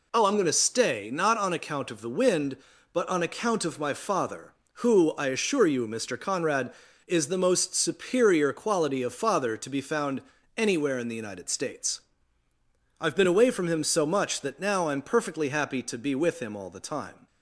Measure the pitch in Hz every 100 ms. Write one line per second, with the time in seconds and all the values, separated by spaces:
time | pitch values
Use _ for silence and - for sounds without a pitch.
0 | _ 226 196 208 175 - - 254 208 117
1 | 104 143 202 226 190 165 - 147 123 110
2 | 117 139 254 170 143 - _ _ _ 170
3 | - 180 170 - 233 214 170 131 147 123
4 | - 185 127 87 82 _ _ - 240 208
5 | 160 - 143 127 - 285 185 131 113 113
6 | - 123 - 185 160 139 123 - - _
7 | - 175 143 185 180 180 - - - 160
8 | - 254 226 165 143 - 220 190 151 135
9 | 123 - 226 175 123 110 135 135 - 156
10 | 143 135 - _ _ - 220 175 143 131
11 | 120 113 107 90 - - 127 90 - -
12 | _ _ _ _ _ _ _ _ _ _
13 | 160 170 190 180 254 208 175 160 147 170
14 | 151 196 156 - 139 131 196 196 165 139
15 | - 233 208 160 147 151 139 131 - 123
16 | 139 131 170 - 113 104 92 92 - 147
17 | 98 - _ _